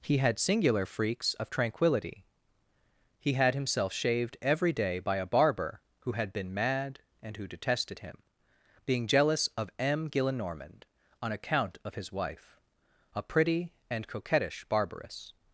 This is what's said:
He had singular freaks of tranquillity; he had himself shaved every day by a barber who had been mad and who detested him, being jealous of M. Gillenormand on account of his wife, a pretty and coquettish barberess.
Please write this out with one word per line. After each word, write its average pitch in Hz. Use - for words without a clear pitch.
He 147
had 127
singular 143
freaks -
of -
tranquillity; 120
he 143
had 127
himself 127
shaved 120
every 160
day 95
by 98
a 92
barber 120
who 123
had 104
been 92
mad 135
and 107
who 107
detested -
him, -
being 120
jealous 147
of 110
M. 151
Gillenormand 120
on 113
account 110
of -
his 98
wife, -
a 104
pretty 165
and 110
coquettish 110
barberess. -